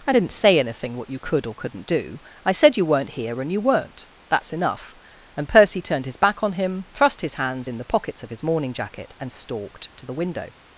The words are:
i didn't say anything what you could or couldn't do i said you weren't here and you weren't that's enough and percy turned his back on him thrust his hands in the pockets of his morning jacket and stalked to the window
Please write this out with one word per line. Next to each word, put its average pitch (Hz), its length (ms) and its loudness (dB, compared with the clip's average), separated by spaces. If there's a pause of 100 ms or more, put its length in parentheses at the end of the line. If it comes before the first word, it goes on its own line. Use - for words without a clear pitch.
i 269 60 2
didn't 208 200 4
say 190 260 6
anything 120 380 -2
what 123 140 -10
you 135 80 -8
could 139 280 -2
or 110 80 -8
couldn't 104 320 -10
do 98 340 -2 (240)
i 190 80 2
said 294 240 6
you 185 100 2
weren't 143 320 0
here 120 240 -4
and 151 100 -4
you 202 80 -2
weren't 226 460 -2 (240)
that's - 220 0
enough 160 440 -4 (400)
and 151 100 -4
percy 202 360 6
turned 135 240 -2
his 131 100 -4
back 202 260 2
on 202 120 -2
him 185 400 -4
thrust - 260 2
his 165 140 -4
hands 131 340 -4
in 117 120 -6
the 117 120 -10
pockets - 320 -2
of 117 80 -14
his 117 140 -8
morning 156 280 0
jacket - 460 -10
and 131 140 -8
stalked - 640 -8
to 127 100 -16
the 127 80 -8
window 147 380 -6 (240)